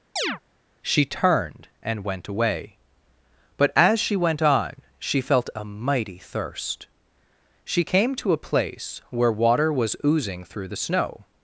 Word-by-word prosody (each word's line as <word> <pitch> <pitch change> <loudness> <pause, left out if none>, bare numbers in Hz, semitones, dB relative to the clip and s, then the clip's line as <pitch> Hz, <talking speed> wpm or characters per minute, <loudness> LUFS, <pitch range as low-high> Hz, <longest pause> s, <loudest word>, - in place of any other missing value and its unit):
She - - +4
turned - - 0
and 110 -2 -4
went 95 -3 -5
away. 110 +3 -2 0.8
But 145 0 +5
as 220 0 +7
she 210 -2 +1
went 165 -4 +1
on, 145 -3 +4 0.3
she 140 - 0
felt 125 -1 +2
a 110 -2 -7
mighty 105 -2 -2
thirst. - - -6 0.8
She 175 - +1
came 215 - +2
to 200 -7 0
a 160 - 0
place - - -2
where 120 -1 +2
water 120 +8 +3
was 115 -5 0
oozing 120 - 0
through 95 +2 -9
the - - -6
snow. - - -1
120 Hz, 140 wpm, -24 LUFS, 105-155 Hz, 0.8 s, as